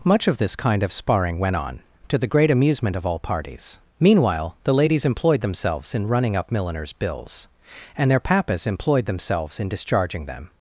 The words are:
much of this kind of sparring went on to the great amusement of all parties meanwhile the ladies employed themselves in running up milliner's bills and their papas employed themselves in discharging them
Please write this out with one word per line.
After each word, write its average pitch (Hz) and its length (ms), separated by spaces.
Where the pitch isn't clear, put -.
much 196 240
of 147 120
this 101 160
kind 104 260
of 95 100
sparring 90 500
went 92 180
on 65 240
to 143 100
the 123 80
great 151 240
amusement 131 460
of 92 100
all 85 140
parties 76 600
meanwhile 107 640
the 135 100
ladies 151 300
employed 143 380
themselves 87 520
in 104 140
running 117 300
up 87 120
milliner's 85 440
bills - 560
and 135 120
their 131 100
papas 180 460
employed 123 380
themselves 87 560
in 101 80
discharging 92 580
them 65 260